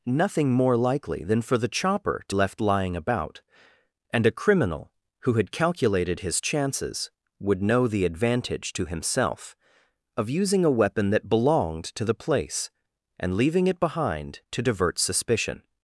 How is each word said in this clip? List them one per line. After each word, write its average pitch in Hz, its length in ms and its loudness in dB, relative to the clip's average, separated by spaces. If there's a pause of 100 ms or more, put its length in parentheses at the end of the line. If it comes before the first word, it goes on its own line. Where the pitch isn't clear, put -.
Nothing 147 460 0
more 127 260 4
likely 123 460 0
than 110 200 2
for 123 160 0
the 117 80 0
chopper 185 600 -2
to 101 80 -2
left 98 300 0
lying 98 360 0
about, 85 460 -4 (680)
and 117 120 0
a 113 140 4
criminal 131 540 2 (300)
who 123 120 2
had 107 160 0
calculated 98 720 0
his 85 200 -4
chances - 720 -4 (300)
would 98 240 0
know 123 240 4
the 104 160 0
advantage 117 720 -2
to 90 120 -4
himself 82 680 -4 (600)
of 110 140 -4
using 185 340 0
a 156 60 6
weapon 104 400 2
that 104 180 0
belonged 113 560 2 (120)
to 117 80 -6
the 107 100 0
place, - 560 -4 (480)
and 92 180 -2
leaving 156 300 2
it 185 140 -2
behind 101 640 -4 (100)
to 131 100 -6
divert 95 380 0
suspicion. - 640 -2 (220)